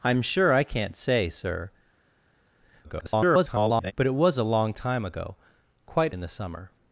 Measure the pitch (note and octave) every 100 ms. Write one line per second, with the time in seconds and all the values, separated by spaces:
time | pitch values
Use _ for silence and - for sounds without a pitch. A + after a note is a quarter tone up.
0 | B2 B2 A#2+ F#3 F#3 C3+ D3 A#2+ G2+ -
1 | - B2 F2 - F#2+ E2+ F2 _ _ _
2 | _ _ _ _ _ _ _ _ - -
3 | - A2 F3+ E3+ F3+ - G#2+ A2+ F#2+ -
4 | C3 C3 F3 C3 A2 A2+ A2 G#2 B2+ B2+
5 | G2 E2 - - _ _ _ _ - -
6 | D#3+ F2+ F2 - F#2+ E2 F#2+ _ _